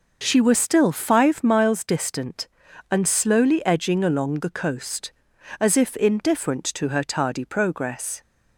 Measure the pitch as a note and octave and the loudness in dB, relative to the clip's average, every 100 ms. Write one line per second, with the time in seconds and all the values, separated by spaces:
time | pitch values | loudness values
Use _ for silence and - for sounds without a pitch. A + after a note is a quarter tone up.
0 | _ _ - C4 A#3 A#3+ - E4 A#3+ - | _ _ 0 2 4 2 2 4 4 0
1 | - A3 C#4 D#4 A#3 A3 A3 A3 - E3+ | 2 4 4 2 2 4 2 0 -2 -4
2 | - - B2+ - - _ _ - _ F#3+ | -2 -6 -8 -10 -16 _ _ -20 _ -2
3 | F#3+ - A3 G#3+ B3+ D#4+ - E3+ - F3+ | 0 0 2 4 4 2 2 0 0 0
4 | F#3+ C#3+ C#3 D3 E3+ - E3 B2+ - - | 2 0 -2 -4 -4 -4 -4 -6 -8 -10
5 | - _ _ _ - - G#3+ C4+ B3 - | -12 _ _ _ -20 -2 0 2 0 0
6 | G#3+ G#3+ D#4+ D#4+ - C3 - - C#3+ C#3 | 0 0 -2 -2 -2 -6 -6 -6 -2 -2
7 | C#3 - C3+ B2 B2+ - G3+ E3 B2+ B2+ | -2 -2 -2 -2 -6 -2 -2 -2 -8 -8
8 | - - _ _ _ | -10 -12 _ _ _